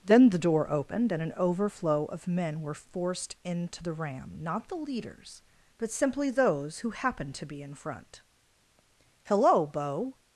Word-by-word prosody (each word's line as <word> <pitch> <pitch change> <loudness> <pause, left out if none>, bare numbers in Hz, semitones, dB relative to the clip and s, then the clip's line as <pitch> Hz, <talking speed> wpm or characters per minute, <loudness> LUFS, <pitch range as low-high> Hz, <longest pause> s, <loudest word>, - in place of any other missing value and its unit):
Then 230 +6 +11
the 180 -5 0
door 155 -3 +3
opened 150 - 0
and 165 -2 -1
an 160 -1 -4
overflow 175 -5 +1
of 170 +4 -11
men 170 -3 -2
were 150 -1 -6
forced 180 +3 -5
into 175 -1 -6
the 170 -1 -4
ram 155 -5 -8
not 170 +8 -5
the 380 - -6
leaders, 280 - -9 0.4
but 225 -2 -5
simply 280 +3 +1
those 160 - +2
who 230 -1 -4
happened 210 - -3
to 175 - -8
be 145 -2 -12
in 145 0 -13
front. - - -12 1.0
"Hello, 200 -4 +6
Bo!" 150 - -4
175 Hz, 160 wpm, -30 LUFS, 150-220 Hz, 1.0 s, Then